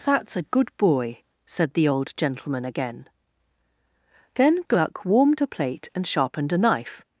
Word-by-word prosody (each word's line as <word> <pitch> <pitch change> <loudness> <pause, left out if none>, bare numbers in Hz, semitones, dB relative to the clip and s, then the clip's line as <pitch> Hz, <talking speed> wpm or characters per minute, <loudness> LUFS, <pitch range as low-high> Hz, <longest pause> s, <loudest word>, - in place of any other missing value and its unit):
"That's 280 -6 0
a 180 - -2
good 260 +11 0
boy," 130 - +1 0.2
said 160 -6 -2
the 160 -2 +3
old 135 -1 -1
gentleman 135 -3 -3
again. 125 -1 -6 1.3
Then 305 +8 +4
Gluck 165 +5 0
warmed 275 +10 +4
a 285 - +2
plate 135 - -6
and 185 0 -3
sharpened 145 +1 -1
a 175 - +2
knife. 175 - 0
160 Hz, 150 wpm, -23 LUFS, -, 1.3 s, Then